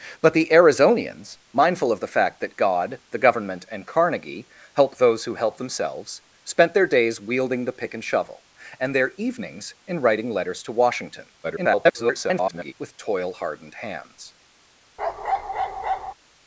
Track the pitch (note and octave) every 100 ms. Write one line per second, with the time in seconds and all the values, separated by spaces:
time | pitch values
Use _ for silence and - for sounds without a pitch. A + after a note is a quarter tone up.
0 | - - D#3+ D#3+ D#3+ D#3+ E3+ B2+ D#3 A3+
1 | D2+ - G#2 - _ A#2+ E3 F3 C3+ G2+
2 | G#2 A#2+ F#2 - G2+ - G#2 F2 F#2+ C3
3 | _ A2+ B2 A2+ G2 F#2 - G#2 F#2+ D#3+
4 | E3+ A#2 D2+ D#2 - - - - C3+ -
5 | B2+ A2+ - G2 A2+ - B2+ - E2 C2+
6 | G2+ - _ _ - - E3+ G3+ F3+ C3
7 | A2+ A2 G2+ B2+ C3 B2+ B2 - A#2 A2+
8 | - A2+ E2+ - _ _ - - C3 C3+
9 | C3 - A#3+ - E2+ D#2+ - - - F3
10 | A#2+ A2 A#2+ G2 F2 F2+ - A2+ B2 -
11 | E2+ - - _ E2 E2+ - G#2 - -
12 | A#2 C3 F#2+ E3+ - - C#2+ - C#3 -
13 | - F#2+ F2+ F#2 F2 D2+ D#2+ - G#2+ E2
14 | - - - _ _ _ _ _ _ -
15 | E5+ - - - F5+ G5+ F#5+ F#5+ F#5+ F#5+
16 | F#5+ - _ _